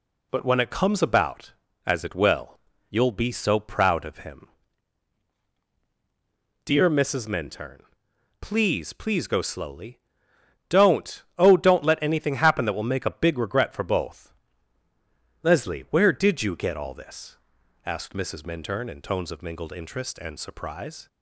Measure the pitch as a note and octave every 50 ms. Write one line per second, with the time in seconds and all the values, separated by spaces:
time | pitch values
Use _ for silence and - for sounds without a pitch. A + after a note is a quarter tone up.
0 | _ _ _ _ _ _ - C3 - B2+ B2+ B2 A#2+ A2+ - - F#3 G3+ G#3 F#3+
1 | - A#2+ G#2+ G#2+ E2 C#2 B1+ - - - _ _ _ _ _ _ _ - F2+ E2
2 | E2+ E2 - F2 G2+ G2 E2 C2+ A#1+ - - _ _ _ _ _ _ _ - G#2+
3 | B2+ B2+ G2+ F2+ A#2 B2 A#2+ - - G#2+ G#2 G#2+ - - - - F#2+ F#2 F2 D#2+
4 | D2+ D#2 - - - - C#2+ - - _ _ _ _ _ _ _ _ _ _ _
5 | _ _ _ _ _ _ _ _ _ _ _ _ _ _ _ _ _ _ _ _
6 | _ _ _ _ _ _ _ _ _ _ _ _ _ - C#3 D3+ F#3 F3 D#3 C#3+
7 | C3+ - - C3 G#2+ G#2+ G2+ F2 D2+ C2 - - D#2+ C2+ C2+ - _ _ _ _
8 | _ _ _ _ _ _ _ _ - - G#3 A3+ A3 G3 C3+ F2+ D2+ - - _
9 | - A3 G#3+ F3 A2+ - A2 F#2+ E2+ - - F#2 E2 D2 C#2 D2+ F#2 A#2 B2 _
10 | _ _ _ _ _ _ _ _ _ _ _ _ _ _ - F#3+ G#3 G3 D3+ G2+
11 | - - - - _ _ _ - F3 G3+ F#3+ E3 - F#3 F#3 F3 D3 D3+ D#3+ -
12 | D3+ D3+ D#3+ D#3 - D#3 C#3 A#2+ D#3 D#3 D3+ - B2 G#2+ F#2+ G#2 G#2+ A#2 C3 C3
13 | - - - _ - E3+ D3 B2 A#2 G2 - C3+ A#2+ - - - F#2 E2+ G#2+ F2
14 | C#2 A1 - - - _ _ _ _ _ _ _ _ _ _ _ _ _ _ _
15 | _ _ _ _ _ _ _ _ - E3 F3 C#3+ - F#2+ E2 C#2 C2 _ - E3
16 | G#3 G2 D3 - G2 G2+ F3+ - G#2+ G2+ F2 - - F#2 D#2+ D2+ C#2+ C2+ C2 -
17 | - - - - - - - _ _ _ _ _ _ _ _ _ _ - E2 E2
18 | - - - F#2+ F#2 - - D#2+ D2 E2 E2+ E2+ D#2+ - G2 G#2+ B2 A#2 D#2+ D2
19 | - - G2 F#2 F2 D#2+ E2+ D#2+ F2 E2+ E2 D#2+ E2+ D#2 F2 F2 E2 - - C3
20 | - - - - D#2 E2 D2+ - - - _ - - D#2 D2+ E2+ G#2 D3+ E3 -
21 | - _ _ _